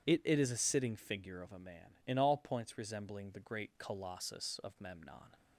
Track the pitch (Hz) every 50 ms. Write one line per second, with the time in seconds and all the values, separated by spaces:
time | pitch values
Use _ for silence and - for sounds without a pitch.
0 | _ - 170 160 - - 156 143 139 123 123 113 - - - 143 127 120 110 104
1 | - - 107 101 92 95 92 90 90 85 101 90 92 92 87 82 90 92 - _
2 | _ - 127 131 139 143 147 143 _ - 135 120 113 - - - 110 101 110 104
3 | 104 98 104 101 98 98 92 101 98 - 113 107 104 - _ _ - - 107 98
4 | 95 90 90 90 - - - - - - - - - 98 - _ 101 92 92 82
5 | 80 69 67 - - - - _ _ _ _